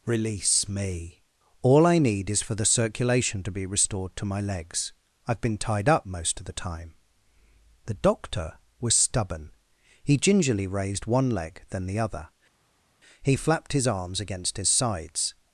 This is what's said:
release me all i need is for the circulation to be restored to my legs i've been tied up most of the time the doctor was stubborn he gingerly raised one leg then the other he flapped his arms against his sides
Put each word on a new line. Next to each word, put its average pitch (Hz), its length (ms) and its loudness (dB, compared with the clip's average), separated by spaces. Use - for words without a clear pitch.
release 110 600 0
me 95 540 -6
all 143 240 8
i 170 140 6
need 104 320 2
is 104 100 0
for - 140 -4
the 107 100 -2
circulation 120 800 2
to 95 80 -6
be 95 160 -6
restored 95 480 -2
to - 100 -6
my 98 160 -2
legs 95 520 -6
i've 120 140 -2
been 110 180 -2
tied 104 280 0
up 151 200 2
most 87 320 -4
of 92 80 -12
the 92 60 -12
time 82 420 -10
the 117 80 -6
doctor - 640 -2
was 131 160 2
stubborn 87 580 0
he 143 140 4
gingerly 131 480 4
raised 98 400 -4
one 127 240 2
leg 85 400 -4
then 92 160 -6
the 95 140 -4
other 90 300 -4
he 135 140 2
flapped - 380 -2
his 131 140 2
arms 92 340 -2
against 90 360 -6
his 98 120 -2
sides 92 680 -2